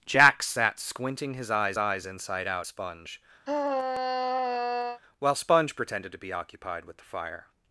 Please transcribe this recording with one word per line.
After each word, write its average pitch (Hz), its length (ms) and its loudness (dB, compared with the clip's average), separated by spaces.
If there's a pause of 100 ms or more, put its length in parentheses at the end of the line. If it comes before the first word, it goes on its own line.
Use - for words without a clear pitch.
Jack 139 380 8
sat - 380 0
squinting 135 560 -4
his 120 160 -6
eyes 104 280 2
eyes 98 280 0
inside 95 420 -6
out 90 200 -4
Sponge, 85 560 -12 (2000)
while 139 160 2
Sponge 160 400 4
pretended 98 360 -6
to 92 60 -14
be 92 160 -8
occupied 87 520 -8
with 85 120 -18
the - 60 -20
fire. 85 460 -10 (220)